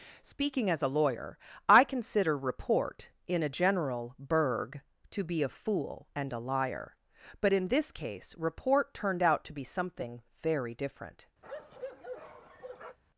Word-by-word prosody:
Speaking 270 -7 -1
as 165 -4 +1
a 135 - +3
lawyer, 140 -2 0 0.3
I 245 - +12
consider 210 - +1
report, 130 -2 -2 0.2
in 175 -2 0
a 150 - 0
general 140 -7 0
berg, 140 -2 0 0.3
to 200 - -2
be 165 -3 -1
a 135 - -1
fool 210 +7 -4
and 140 -2 -4
a 120 - -4
liar. 130 +2 -3 0.4
But 200 -2 +4
in 190 -1 +2
this 295 +8 +2
case - - -8
report 260 - +1
turned 190 -4 -1
out 160 -3 +5
to - - -9
be 140 -3 -8
something 125 -8 -5 0.2
very 145 -8 -1
different. 140 +3 -9
160 Hz, 135 wpm, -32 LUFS, 135-195 Hz, 0.4 s, I